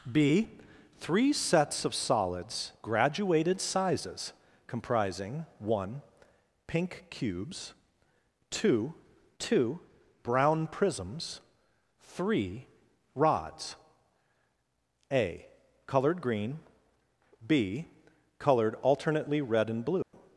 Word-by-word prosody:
B, 155 - +5 0.5
Three 280 +3 +3
sets 175 - +3
of - - -1
solids 90 -1 -1
graduated 175 +3 +2
sizes, 190 -1 -1 0.3
comprising: 115 - -2
one, 110 +4 -3 0.6
Pink 175 +1 -3
cubes. 95 - -6 0.8
Two - - +2 0.4
two, - - +1 0.4
Brown 150 +6 +3
prisms. 155 - -3 0.6
Three, 130 - -3 0.5
Rods: - - +1 1.4
A, - - 0 0.4
colored 145 +6 +2
green; 120 +5 -2 0.8
B, 125 - +1 0.5
colored 115 -7 +4
alternately 150 +2 +2
red 115 -4 +2
and 115 +1 -3
blue. - - -2
140 Hz, 75 wpm, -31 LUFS, 110-165 Hz, 1.4 s, B